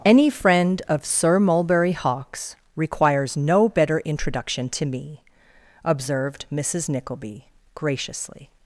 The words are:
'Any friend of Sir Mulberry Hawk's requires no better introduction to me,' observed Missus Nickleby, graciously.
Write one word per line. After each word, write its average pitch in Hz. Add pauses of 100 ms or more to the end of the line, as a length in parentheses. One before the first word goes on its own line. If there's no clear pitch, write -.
'Any 262
friend 180
of 151
Sir 175
Mulberry 175
Hawk's - (200)
requires 147
no 175
better 156
introduction 127
to -
me,' 143 (640)
observed 139
Missus 147
Nickleby, 127 (300)
graciously. - (140)